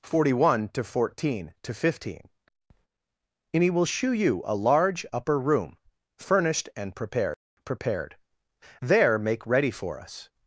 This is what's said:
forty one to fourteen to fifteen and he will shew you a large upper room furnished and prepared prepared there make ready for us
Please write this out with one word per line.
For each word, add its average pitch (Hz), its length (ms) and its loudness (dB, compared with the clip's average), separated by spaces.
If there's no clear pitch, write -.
forty 147 420 4
one 113 240 4
to 127 140 -4
fourteen 117 760 -4
to 113 140 -10
fifteen - 520 -4
and 165 80 2
he 175 80 4
will 175 160 2
shew 254 300 -2
you 165 320 0
a 107 80 -2
large 151 580 2
upper 143 260 -2
room 127 380 0
furnished 170 580 0
and 98 220 -8
prepared 95 400 -2
prepared 104 500 -6
there 135 380 4
make 110 260 -2
ready 127 280 0
for 85 280 -8
us - 300 -18